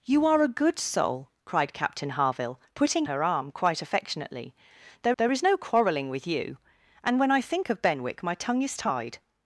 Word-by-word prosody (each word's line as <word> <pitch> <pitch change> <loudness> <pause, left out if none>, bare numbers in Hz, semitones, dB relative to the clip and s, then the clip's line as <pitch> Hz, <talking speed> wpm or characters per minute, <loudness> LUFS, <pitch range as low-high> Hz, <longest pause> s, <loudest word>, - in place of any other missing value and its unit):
"You 290 +4 +4
are 310 -1 +6
a 300 - +6
good 300 +7 +1
soul," 130 +1 -1 0.2
cried - - 0
Captain 140 - -4
Harville, 130 -2 -1
putting 300 +2 +2
her 155 - -1
arm, 155 -5 0
quite 170 +2 0
affectionately. - - -5 0.5
"There 240 -1 +3
there 230 +2 +2
is 265 -1 0
no 385 +2 +5
quarrelling 185 - +1
with 135 +3 -7
you. 170 - -4 0.5
And 245 +2 +2
when 275 0 +4
I 275 0 +5
think 340 +7 -3
of 225 - -1
Benwick, 145 -10 -1
my 175 -1 -2
tongue 245 +7 -1
is 275 +1 -3
tied." - - -3
230 Hz, 190 wpm, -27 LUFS, -, 0.5 s, are